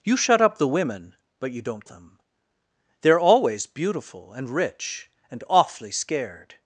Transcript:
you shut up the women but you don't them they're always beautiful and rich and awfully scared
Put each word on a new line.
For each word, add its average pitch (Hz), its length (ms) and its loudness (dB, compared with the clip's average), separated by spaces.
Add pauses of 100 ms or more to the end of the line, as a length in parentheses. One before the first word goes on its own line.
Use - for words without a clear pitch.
you 240 140 0
shut 233 240 2
up 220 160 4
the 147 100 0
women 127 480 -4 (240)
but 131 120 -8
you 120 100 -12
don't 110 240 -10
them 90 340 -20 (800)
they're 160 200 4
always 175 460 2
beautiful 131 680 -8
and 123 180 -10
rich - 600 -8 (200)
and 120 180 -14
awfully 143 420 2
scared 104 640 -8 (120)